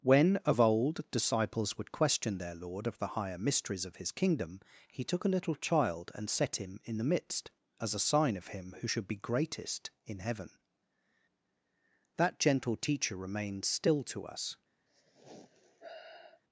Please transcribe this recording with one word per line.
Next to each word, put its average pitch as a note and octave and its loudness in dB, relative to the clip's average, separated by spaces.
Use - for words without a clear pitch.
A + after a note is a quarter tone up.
When, D3 8
of B2+ 4
old, A#2 4
disciples A2 0
would - -8
question A#2 0
their F2 -6
Lord F2+ -6
of - -4
the - -4
higher F#2+ -4
mysteries F#2+ -2
of F2+ -12
his - -6
kingdom, G2+ 0
he - -8
took - -4
a G3 4
little F#3 0
child G2 0
and G#2+ -4
set - -2
him F#2+ -8
in A2+ -4
the A2 -2
midst, - -2
as A2 -4
a G2+ -4
sign D3 2
of F2+ -8
him F#2 -10
who B2 -4
should A2 -2
be G#2+ -2
greatest - -4
in G2+ -8
heaven. G#2 -6
That E3+ 2
gentle B2+ 4
teacher C#3 -2
remains G2 -4
still D3+ 2
to - -8
us. - -10